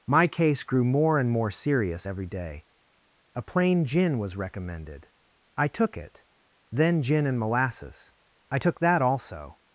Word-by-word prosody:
My 160 +6 +6
case 160 -5 +1
grew 130 -1 +1
more 150 +5 +3
and 125 -3 +1
more 115 -2 0
serious 100 -7 -1
every 95 -1 -7
day. 85 -5 -10 0.7
A 125 - -5
Plain 180 +1 +2
gin 155 0 +1
was 100 -3 -6
recommended; 85 -6 -10 0.5
I 145 0 +2
took 225 +9 -1
it. - - -17 0.5
Then 165 0 +3
gin 150 +3 +2
and 130 -2 -1
molasses; 120 +2 -2 0.4
I 140 - 0
took 170 +5 0
that 170 -1 +4
also. 125 -1 -2
130 Hz, 155 wpm, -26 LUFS, 100-155 Hz, 0.7 s, My